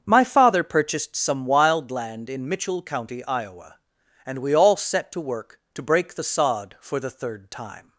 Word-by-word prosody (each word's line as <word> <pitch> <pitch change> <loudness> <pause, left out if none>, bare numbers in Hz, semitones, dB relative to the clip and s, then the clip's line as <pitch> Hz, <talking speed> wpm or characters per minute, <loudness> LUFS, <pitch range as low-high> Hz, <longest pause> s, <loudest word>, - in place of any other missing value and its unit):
My 230 +4 +7
father 245 -8 +5
purchased 155 -1 -1
some 135 -4 0
wild 150 +1 +3
land 115 -2 -8
in 135 0 -8
Mitchell 190 -1 -3
County, 125 -6 -8
Iowa, 100 -8 -7 0.5
and 130 0 -8
we 140 +3 -3
all 200 +6 +7
set 185 0 -2
to 175 - -7
work 120 -7 -9
to - - -10
break - - 0
the - - -6
sod - - 0
for 140 -1 -6
the 130 -2 -7
third 100 -4 -10
time. - - -13
140 Hz, 180 wpm, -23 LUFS, 125-170 Hz, 0.5 s, My